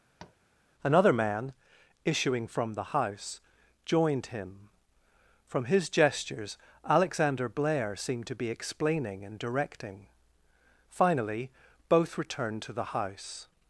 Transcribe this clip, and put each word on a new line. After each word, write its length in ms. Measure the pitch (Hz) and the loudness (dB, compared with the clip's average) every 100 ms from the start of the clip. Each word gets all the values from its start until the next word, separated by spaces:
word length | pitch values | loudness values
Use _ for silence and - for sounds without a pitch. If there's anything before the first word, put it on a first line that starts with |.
| _ _ - _ _ _ _ _ | _ _ -20 _ _ _ _ _
Another 300 | 139 160 196 | 4 6 6
man, 400 | 120 107 104 131 - _ _ _ _ | 4 2 0 -6 -12 _ _ _ _
issuing 440 | - 120 143 123 113 | -2 0 0 0 -2
from 280 | - 113 104 | -4 -2 -4
the 160 | 98 | -2
house, 480 | 147 113 101 - - _ _ _ _ - | 0 -2 -4 -12 -14 _ _ _ _ 0
joined 420 | 165 160 135 - | 2 4 0 -4
him. 420 | 117 92 95 104 _ _ _ _ _ _ _ _ | -10 -10 -12 -20 _ _ _ _ _ _ _ _
From 180 | 143 123 | -4 2
his 240 | 196 160 | 2 2
gestures 680 | - 147 - - 120 104 - - - - | 6 6 4 -8 -8 -10 -12 -20 -16 2
Alexander 640 | 156 180 - 151 131 123 | 4 4 2 0 2 -2
Blair 460 | 123 147 151 107 98 | -2 0 0 -2 -4
seemed 300 | - 120 117 | -4 -4 -6
to 80 | 113 | -6
be 140 | 117 | -6
explaining 720 | 113 - - 151 160 113 95 | -6 -8 -2 0 0 -2 -6
and 140 | 101 107 | -12 -8
directing. 680 | 120 127 143 - 107 98 117 _ _ _ _ _ _ _ _ | -4 -2 -4 -8 -14 -14 -20 _ _ _ _ _ _ _ _
Finally 600 | - 180 151 104 107 127 _ - _ _ | 2 4 4 0 -4 -8 _ -20 _ _
both 300 | 170 165 - | 4 4 -4
returned 440 | 151 - 117 110 | -8 -4 -4 -4
to 100 | - | -8
the 220 | 113 101 127 | -6 -4 -4
house. 520 | 98 98 - - - _ | -4 -8 -14 -16 -18 _